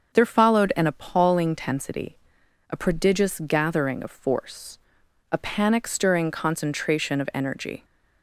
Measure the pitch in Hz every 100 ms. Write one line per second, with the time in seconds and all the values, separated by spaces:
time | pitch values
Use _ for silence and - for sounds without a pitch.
0 | _ - 226 - 226 220 196 - 160 -
1 | - 180 180 180 165 160 - 135 - -
2 | - - _ _ _ _ _ - - 165
3 | 190 190 196 - 156 151 156 165 139 123
4 | - - - 123 - - - - _ _
5 | _ _ _ 165 - - 208 226 - -
6 | 190 175 165 - 160 160 147 143 - 156
7 | - 139 139 139 135 - - - _ _
8 | _ _